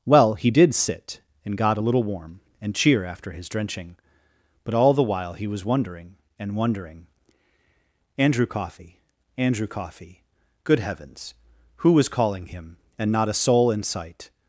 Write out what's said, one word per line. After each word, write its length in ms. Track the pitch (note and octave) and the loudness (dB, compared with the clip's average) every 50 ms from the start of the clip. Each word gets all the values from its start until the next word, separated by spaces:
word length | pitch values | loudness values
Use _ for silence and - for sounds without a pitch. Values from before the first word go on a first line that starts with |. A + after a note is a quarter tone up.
| _ | _
Well, 280 | A#2+ C#3+ D3 A#2+ A2 A2 | 6 6 6 6 6 2
he 180 | - - A#2+ | 0 0 2
did 220 | A2 C#3+ F3 D#3+ A#2+ | 6 6 6 6 4
sit, 480 | - - - E2 D#2+ _ - - - _ _ _ _ _ | -2 -2 -2 -4 -8 _ -18 -18 -18 _ _ _ _ _
and 120 | G#2 G2+ | -8 -4
got 200 | G2 A2 G#2+ A2 | 0 0 0 0
a 40 | G#2+ | 0
little 240 | G#2+ A#2 A#2+ B2+ A2+ | 0 0 0 0 0
warm 360 | G#2 G2+ F2 D#2+ E2 E2+ F#2 _ _ _ _ | -2 -6 -8 -10 -16 -20 -20 _ _ _ _
and 140 | G#2+ G#2 G#2 | -8 -6 -4
cheer 280 | - - D3+ C#3 G#2+ F#2 | 2 4 4 4 4 0
after 280 | F2 E2+ - - G2 | -6 -10 -10 -12 -12
his 180 | D#2+ E2 E2 - | -12 -12 -12 -6
drenching. 460 | - A2 G#2+ G2 - G2 F2 E2+ F2 _ _ _ _ _ _ _ _ _ _ _ _ _ _ | -6 -6 -4 -4 -8 -10 -12 -14 -18 _ _ _ _ _ _ _ _ _ _ _ _ _ _
But 100 | - A2 | -2 2
all 200 | A#2 B2 C#3 C#3 | 4 4 4 4
the 100 | C#3 C3+ | 4 0
while 300 | G#2+ G2 F#2 F2+ F2 E2+ | 0 -2 -4 -6 -10 -10
he 140 | - G#2 | -8 -8
was 180 | G#2 G#2 G2+ F#2 | -6 -6 -6 -2
wondering 500 | A2 B2+ C#3 B2 F#2 F2 E2+ E2+ F2 F#2+ _ _ _ _ | -2 0 0 -2 -4 -8 -14 -18 -20 -20 _ _ _ _
and 180 | _ G#2 G2+ G2+ | _ -8 -6 -4
wondering. 520 | G#2+ A2+ A#2 A2 G2+ F2+ D#2+ E2 E2+ E2 _ _ _ _ _ _ _ _ _ _ _ _ _ _ _ _ _ _ _ _ _ _ | -2 -2 -2 -2 -4 -8 -14 -18 -20 -20 _ _ _ _ _ _ _ _ _ _ _ _ _ _ _ _ _ _ _ _ _ _
"Andrew 280 | - C3+ D3 C3+ A#2 B2 | 0 2 2 4 2 0
Coffey! 540 | - - G#2+ F#2 E2+ - - E2+ E2 _ _ _ _ _ _ _ _ _ | 0 -2 -6 -6 -6 -10 -18 -20 -20 _ _ _ _ _ _ _ _ _
Andrew 300 | - B2+ B2+ B2 G#2 A2 | -2 -2 -2 0 -2 -4
Coffey!" 540 | G2+ - G#2+ F#2 E2 - - F2 F2 F2+ _ _ _ _ _ _ _ _ _ _ | -6 -6 -8 -8 -8 -12 -18 -20 -20 -20 _ _ _ _ _ _ _ _ _ _
Good 160 | - D#3 B2 | 2 2 2
heavens! 540 | G2 G#2 F#2 D2+ D2+ C#2 B1+ - - - - _ _ _ _ _ _ _ _ | 2 -6 -8 -8 -12 -20 -18 -18 -18 -18 -18 _ _ _ _ _ _ _ _
who 160 | _ - E3+ E3+ | _ 2 4 6
was 160 | D3+ C#3 - | 6 4 2
calling 380 | - - A#2 G#2+ G2 F#2 F2+ | 0 0 0 0 -2 -6 -10
him, 300 | F2 - F2 E2 E2 E2+ _ _ _ _ | -12 -14 -14 -14 -16 -20 _ _ _ _
and 140 | - A2 G#2+ | -4 -2 0
not 180 | A2 A2 A2 G#2+ | 0 0 0 0
a 40 | G#2 | -2
soul 380 | - - C3 B2 A#2+ B2 A#2+ | -2 2 4 4 4 4 2
in 120 | A2 G#2 G2 | 0 -2 -4
sight? 480 | - - F#2+ E2 E2 - _ - - _ _ _ | -6 -8 -8 -10 -10 -16 _ -20 -20 _ _ _